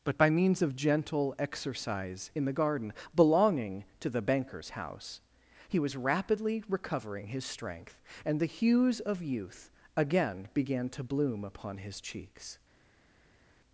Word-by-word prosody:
But 140 -3 -1
by 155 0 +8
means 180 +3 +4
of 150 -7 +2
gentle 145 -1 +1
exercise 100 -10 -5
in 150 -3 -1
the 135 - 0
garden 145 -8 0 0.2
belonging 155 - +5 0.2
to 155 - -2
the 120 -3 -1
banker's 130 - -1
house, - - -9 0.5
he 185 - +1
was 140 -3 -1
rapidly 215 - +1
recovering 115 - -4
his 130 +3 -5
strength, 90 -7 -9 0.2
and 150 0 +1
the 165 - +3
hues 240 - +4
of 205 -3 -3
youth 125 - -6 0.3
again 150 - +1
began 130 -3 0
to 130 +2 -8
bloom 135 -5 -1
upon 100 0 -10
his 100 0 -10
cheeks. 60 0 -11
140 Hz, 140 wpm, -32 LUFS, 110-160 Hz, 0.5 s, by